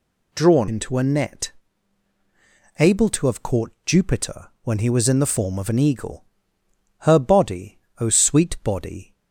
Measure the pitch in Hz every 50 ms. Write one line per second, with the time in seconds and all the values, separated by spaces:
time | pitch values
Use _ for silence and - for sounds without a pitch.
0 | _ _ _ _ _ _ _ - 147 175 170 139 107 - 113 107 - - 127 127
1 | 131 135 143 147 127 - - - - - _ - _ _ _ _ _ _ _ _
2 | _ _ _ _ _ _ _ _ _ _ _ _ _ _ _ - 147 180 208 196
3 | 226 196 - - - 131 110 - _ - - 117 113 - _ _ _ - - 185
4 | 185 - 143 - - - - - - - _ _ _ - 110 101 110 120 120 123
5 | 107 131 131 135 143 139 - - 101 92 95 98 95 - 113 123 143 151 131 -
6 | - - - - _ _ _ _ _ _ _ _ _ _ _ _ _ _ _ _
7 | - 156 160 156 127 - 190 202 165 - 98 90 92 - _ _ _ _ _ -
8 | 117 113 - - - - - 147 175 175 - - - - 101 90 - 87 87 90
9 | - _ _ _ _ _